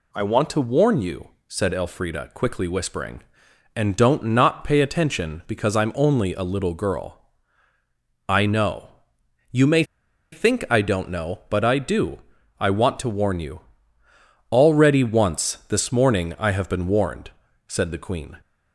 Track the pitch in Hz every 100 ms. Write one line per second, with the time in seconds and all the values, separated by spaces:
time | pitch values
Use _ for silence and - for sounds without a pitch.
0 | _ 101 101 117 156 156 120 131 226 180
1 | 90 67 - _ _ - 95 87 90 -
2 | 87 78 62 - 127 - 90 92 - 80
3 | 58 60 _ _ _ _ _ - 104 95
4 | 120 147 113 113 147 - - 147 139 -
5 | 156 - 80 78 - 110 110 107 110 139
6 | 147 135 95 87 90 98 92 85 101 78
7 | 50 - _ _ _ _ _ _ _ _
8 | _ _ - 98 104 107 101 55 - _
9 | _ _ _ _ _ 120 139 165 160 _
10 | _ _ _ - 220 247 - 117 101 95
11 | 90 87 82 90 _ 104 113 139 131 214
12 | 98 69 _ _ _ _ 104 101 127 -
13 | 127 101 101 90 73 - _ _ _ _
14 | _ _ _ _ _ 120 156 151 151 139
15 | 120 110 101 76 - - _ 101 - 123
16 | 131 101 85 82 107 95 95 92 90 104
17 | 87 60 - _ _ _ _ - 87 80
18 | - 87 69 - _ _ _